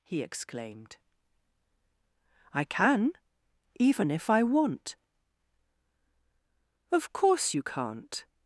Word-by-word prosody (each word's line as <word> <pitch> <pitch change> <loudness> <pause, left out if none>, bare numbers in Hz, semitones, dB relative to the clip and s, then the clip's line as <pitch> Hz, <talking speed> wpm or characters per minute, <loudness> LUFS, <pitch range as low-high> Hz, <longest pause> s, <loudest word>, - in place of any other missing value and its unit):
he - - -5
exclaimed. 110 -2 -11 1.6
"I 145 - 0
can, 270 - +3 0.6
even 255 - +3
if 160 +8 -3
I 220 +1 +6
want...." 285 +6 0 1.9
"Of 350 -3 0
course 380 - +3
you 145 -2 -2
can't." 115 -5 -8
220 Hz, 85 wpm, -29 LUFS, -, 1.9 s, I